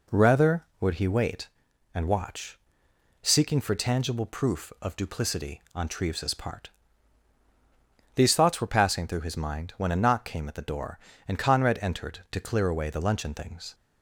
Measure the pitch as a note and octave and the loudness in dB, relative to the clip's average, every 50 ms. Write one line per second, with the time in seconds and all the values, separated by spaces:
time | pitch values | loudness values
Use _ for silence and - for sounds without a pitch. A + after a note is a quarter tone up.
0 | _ _ - G2+ A2 A#2 C3 C3+ D#3 D#3 E3 E3 - _ _ _ F#2+ F#2+ E2+ E2 | _ _ 4 6 6 6 8 6 6 4 4 0 -4 _ _ _ 0 0 0 2
1 | G2+ F#2 F#2+ A#2+ A2+ E2+ - - - - _ _ _ _ _ _ _ _ _ F2+ | 0 0 2 2 0 0 -4 -8 -14 -18 _ _ _ _ _ _ _ _ _ -4
2 | D#2+ E2 G2+ G2 E2 - - - - - - _ _ _ _ _ _ _ _ _ | 0 0 0 -2 -2 -8 -12 -14 -14 -14 -18 _ _ _ _ _ _ _ _ _
3 | _ _ _ _ - - - D3+ D3+ - D3+ C#3 - - G#2 - - B2+ B2 C3 | _ _ _ _ 0 2 4 4 4 2 0 0 0 0 -2 0 0 0 0 0
4 | B2+ C3 A#2+ A#2 A2+ - - - - B2+ F#2 D2+ - - - _ - F#2+ - - | 0 -2 -2 -4 -4 -6 -4 -2 0 0 0 -2 -6 -16 -18 _ -8 -8 -4 -4
5 | G2 F2+ - - A#2 - - E2+ C#2+ C#2+ D2 - _ _ _ F2 E2+ D#2+ - - | -6 -6 -4 -4 -4 -2 -2 -4 -6 -8 -10 -14 _ _ _ -6 -6 -6 -4 -4
6 | F#2+ E2 D2+ - - - - - - E2+ - - - - _ _ _ _ _ _ | -4 -2 -2 -4 -6 -6 -6 -6 -8 -12 -12 -12 -18 -20 _ _ _ _ _ _
7 | _ _ _ _ _ _ _ _ _ _ _ _ _ _ _ _ _ _ _ _ | _ _ _ _ _ _ _ _ _ _ _ _ _ _ _ _ _ _ _ _
8 | _ _ _ - C3 A#2+ - - D#3 E3+ - - - - - A2 G2+ F#2 - - | _ _ _ 4 4 4 6 6 4 4 4 0 -6 0 4 4 4 4 2 -4
9 | E2+ - F2 E2+ D#2+ E2+ - E2 D#2 D2+ D2 D#2 E2 F2 - - F#2+ F2+ F2 F2+ | -4 -4 -4 -4 -4 -4 -4 -4 -4 -4 -4 -6 -6 -10 -6 -2 0 0 2 4
10 | A2 A#2+ B2 A2+ - - - E2 D2+ C#2+ - - D2+ - D2+ D2 C2+ - - - | 4 4 2 2 -2 -8 -8 -6 -8 -6 -8 -10 -8 -6 -6 -6 -6 -8 -12 -16
11 | - - - - _ - G2 - - C3+ C3+ C3 C3 B2 A2+ - G#2 F#2+ E2+ - | -20 -20 -20 -16 _ -6 -6 -2 2 2 4 4 4 2 2 2 -2 -4 -4 -4
12 | - D#2 - - - _ - F#2+ - - - A2 G2+ F2+ E2 D#2+ D#2 D2+ C#2 D#2 | -8 -10 -12 -14 -16 _ -8 -8 -6 -2 0 2 2 2 0 0 -2 -4 -4 -2
13 | E2+ G2+ G#2+ - - - D2 - F2+ E2 E2+ E2+ - - - _ _ _ _ _ | 0 0 0 0 -2 -6 -8 -8 -10 -12 -12 -14 -14 -16 -18 _ _ _ _ _